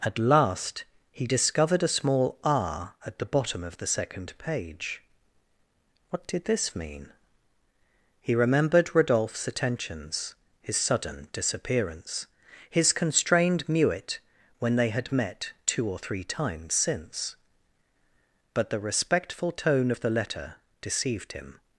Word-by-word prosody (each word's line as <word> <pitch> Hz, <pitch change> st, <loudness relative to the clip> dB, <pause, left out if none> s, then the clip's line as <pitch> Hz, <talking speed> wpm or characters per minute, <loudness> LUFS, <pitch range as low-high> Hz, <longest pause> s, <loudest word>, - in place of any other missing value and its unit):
At 110 Hz, -, -2 dB
last 120 Hz, -3 st, +3 dB, 0.3 s
he 125 Hz, -, -5 dB
discovered 155 Hz, +8 st, +4 dB
a 165 Hz, -, +3 dB
small 135 Hz, -2 st, +2 dB
R 135 Hz, -, 0 dB
at -, -, -11 dB
the -, -, -3 dB
bottom 120 Hz, -10 st, -1 dB
of 85 Hz, 0 st, -11 dB
the -, -, -9 dB
second 95 Hz, -2 st, -3 dB
page. 115 Hz, -, -6 dB, 1.1 s
What 180 Hz, 0 st, -7 dB
did 175 Hz, -1 st, -4 dB
this 220 Hz, -, +1 dB
mean? 75 Hz, -5 st, -10 dB, 1.1 s
He 120 Hz, -, 0 dB
remembered 150 Hz, +8 st, +4 dB
Rodolphe's 115 Hz, -9 st, +3 dB
attentions, 80 Hz, -, -4 dB, 0.3 s
his -, -, -1 dB
sudden, 70 Hz, +1 st, -1 dB
disappearance, 100 Hz, -11 st, -2 dB, 0.4 s
his 165 Hz, -1 st, +6 dB
constrained 175 Hz, 0 st, +3 dB
muet 165 Hz, -, +1 dB, 0.4 s
when 120 Hz, 0 st, +1 dB
they 120 Hz, -2 st, +3 dB
had 125 Hz, +4 st, -4 dB
met 125 Hz, -9 st, -2 dB
two -, -, +2 dB
or -, -, -5 dB
three 95 Hz, -3 st, -7 dB
times 80 Hz, -1 st, -4 dB
since. -, -, 0 dB, 1.2 s
But -, -, 0 dB
the 110 Hz, -, -2 dB
respectful 175 Hz, -, 0 dB
tone 135 Hz, -7 st, +2 dB
of 120 Hz, -, -2 dB
the 120 Hz, -, 0 dB
letter 110 Hz, -2 st, -3 dB, 0.3 s
deceived -, -, -2 dB
him. 70 Hz, 0 st, -13 dB
125 Hz, 125 wpm, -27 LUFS, 100-160 Hz, 1.2 s, his